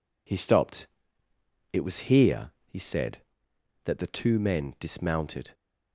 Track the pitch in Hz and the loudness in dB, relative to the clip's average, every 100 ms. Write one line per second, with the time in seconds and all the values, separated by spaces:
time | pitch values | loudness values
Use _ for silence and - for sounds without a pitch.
0 | _ _ _ 98 - 98 64 - - _ | _ _ _ -2 4 4 2 -8 -16 _
1 | _ _ _ _ _ _ _ 92 80 - | _ _ _ _ _ _ _ -4 -2 -4
2 | - 135 113 58 55 _ _ 98 - - | 4 6 6 2 -8 _ _ -6 -4 -2
3 | 58 - _ _ _ _ _ _ - 85 | -4 -8 _ _ _ _ _ _ -6 -4
4 | 87 - 120 113 104 85 69 - 80 - | -4 -2 0 2 2 -2 -4 -10 -10 -4
5 | 87 80 76 69 - _ _ _ _ | -2 -2 -2 -8 -12 _ _ _ _